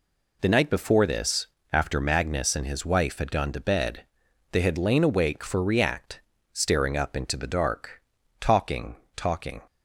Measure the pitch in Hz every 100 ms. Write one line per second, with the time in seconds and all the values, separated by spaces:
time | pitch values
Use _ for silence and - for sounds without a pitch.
0 | _ _ _ _ 95 117 151 95 - 110
1 | 101 58 55 - - _ _ 76 - 73
2 | 69 78 80 73 62 76 67 69 80 90
3 | 73 - 67 78 71 67 - 95 60 -
4 | - _ _ _ _ 92 90 82 95 135
5 | 165 98 78 73 - 95 92 113 85 64
6 | _ - _ _ _ - - 78 67 71
7 | 69 - 65 67 62 87 76 - - -
8 | _ _ _ _ - 107 - 65 55 -
9 | _ - 90 82 65 62 - _